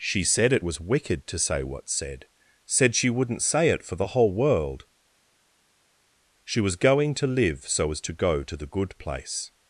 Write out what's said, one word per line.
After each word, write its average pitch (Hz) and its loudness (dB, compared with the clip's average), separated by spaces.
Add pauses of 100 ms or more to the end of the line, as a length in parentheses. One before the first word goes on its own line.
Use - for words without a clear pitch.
She 95 0
said 113 4
it 120 2
was 85 -4
wicked 87 -2
to 85 -6
say 69 -2
what 67 -10
said; - -8 (380)
said 123 2
she 123 2
wouldn't 120 -2
say 151 2
it - -2
for 90 -8
the 98 -2
whole 110 4
world; 90 0 (1600)
she - 0
was 98 0
going 139 4
to 143 -2
live 113 0
so 78 0
as 76 -6
to 87 -8
go 78 0
to - -10
the 73 -10
good 98 -4
place. - -10 (180)